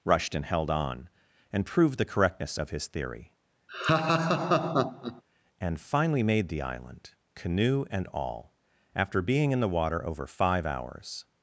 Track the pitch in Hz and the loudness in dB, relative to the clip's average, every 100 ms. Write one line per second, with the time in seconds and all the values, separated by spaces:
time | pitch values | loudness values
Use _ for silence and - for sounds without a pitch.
0 | 87 85 - 76 71 87 78 78 71 62 | 4 4 4 -4 0 0 2 0 0 -4
1 | - _ _ _ _ 98 - - 160 131 | -12 _ _ _ _ -2 0 4 4 4
2 | - - 92 - 73 - 73 78 - 82 | -2 4 4 4 -6 -4 -4 -6 -6 -6
3 | 65 57 - _ _ _ _ - - 160 | -6 -8 -14 _ _ _ _ -6 0 2
4 | - 160 - 156 - 170 - 139 120 - | 2 0 2 0 2 0 2 0 0 -4
5 | 120 - _ _ _ _ 90 82 - 143 | -12 -12 _ _ _ _ -4 -4 -2 0
6 | 160 143 110 110 85 80 65 62 62 62 | 2 2 2 2 0 -4 -6 -8 -12 -18
7 | - _ _ - 87 87 117 135 135 98 | -20 _ _ -8 -2 2 2 2 -2 -6
8 | 90 76 64 57 - _ _ _ _ - | -4 -6 -6 -8 -14 _ _ _ _ -4
9 | 98 95 90 139 147 127 107 85 80 82 | 0 0 2 2 2 2 2 2 0 0
10 | 76 73 67 - 92 90 78 67 62 - | -4 -6 -8 0 2 2 0 -4 -8 -12
11 | - - - _ | -14 -14 -16 _